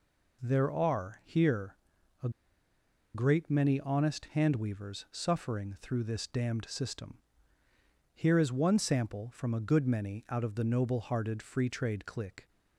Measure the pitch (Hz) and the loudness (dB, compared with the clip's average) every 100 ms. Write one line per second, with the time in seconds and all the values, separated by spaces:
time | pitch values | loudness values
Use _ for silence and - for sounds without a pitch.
0 | _ _ _ _ 123 135 139 151 165 120 | _ _ _ _ 0 2 2 2 2 0
1 | 92 - - 165 165 110 95 _ _ _ | -4 -14 -2 4 4 2 -4 _ _ _
2 | _ _ 123 - _ _ _ _ _ _ | _ _ -6 -6 _ _ _ _ _ _
3 | _ 107 127 156 - 147 139 135 - 139 | _ -2 2 2 2 2 4 2 0 0
4 | 151 - - 151 156 123 107 101 101 101 | 0 -2 -4 0 2 2 -2 -6 -10 -12
5 | - - - 170 - 110 101 98 - 123 | -14 -6 -2 -2 -2 -6 -6 -10 -4 -4
6 | 110 110 - 131 120 113 - - 127 - | -2 -6 -4 -4 -2 -2 -4 -8 -6 -8
7 | - - _ _ _ _ _ _ _ _ | -14 -16 _ _ _ _ _ _ _ _
8 | _ _ 160 165 147 127 165 208 - 135 | _ _ 4 4 4 2 2 2 2 0
9 | 113 104 120 - 123 113 107 151 127 113 | 0 -6 -12 -6 -2 -2 2 2 4 0
10 | 101 101 - 120 117 107 113 123 123 123 | -2 -8 -6 -4 -2 -2 0 2 2 -2
11 | - 120 110 110 - - 127 - 120 104 | -2 -2 -2 -6 -4 -2 -2 0 -4 -4
12 | - - 95 - _ _ _ | -6 -8 -8 -12 _ _ _